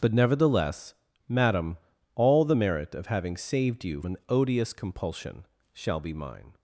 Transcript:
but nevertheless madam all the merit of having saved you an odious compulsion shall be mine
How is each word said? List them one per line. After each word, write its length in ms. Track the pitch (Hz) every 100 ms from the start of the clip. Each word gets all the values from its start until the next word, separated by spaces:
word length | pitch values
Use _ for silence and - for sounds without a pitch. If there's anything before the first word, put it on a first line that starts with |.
but 120 | 120
nevertheless 800 | 113 120 143 156 110 76 - - _ _ _ -
madam 480 | 123 120 92 82 87 _ _ _
all 280 | - 123 151
the 120 | 151
merit 420 | 143 101 78 73
of 120 | - 90
having 300 | 107 87 87
saved 460 | - 135 131 117
you 180 | 90 73 87
an 120 | 92 -
odious 460 | 127 131 123 110
compulsion 720 | - 98 - 87 - - - - _ _
shall 280 | - - 80
be 120 | 80
mine 400 | 78 71 50 55 _